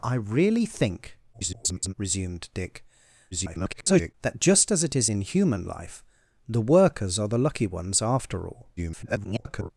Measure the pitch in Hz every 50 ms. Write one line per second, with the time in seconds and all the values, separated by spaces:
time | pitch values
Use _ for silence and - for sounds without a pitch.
0 | - 117 127 123 107 101 110 139 180 208 226 233 226 - - - 135 104 87 -
1 | - - - - _ - _ - - - 90 - - - 90 87 - 95 95 -
2 | 101 92 - 98 92 90 90 85 - - _ 95 90 - _ - - - _ _
3 | _ _ _ _ _ _ 90 85 95 - - 80 92 - - - - - 190 175
4 | - - _ _ - 123 - - - 180 196 - - - 220 160 165 147 - 135
5 | 113 - 107 101 98 - - 190 202 170 113 92 87 85 82 82 85 - - -
6 | - - _ _ _ _ _ _ _ - 113 117 107 120 156 185 196 170 - -
7 | 107 92 90 104 107 104 113 117 131 147 - - 117 92 90 85 85 95 95 -
8 | 110 113 131 135 - - - 90 87 87 - - - - _ 90 85 82 80 -
9 | - - 120 107 101 92 101 107 - - - - 98 - _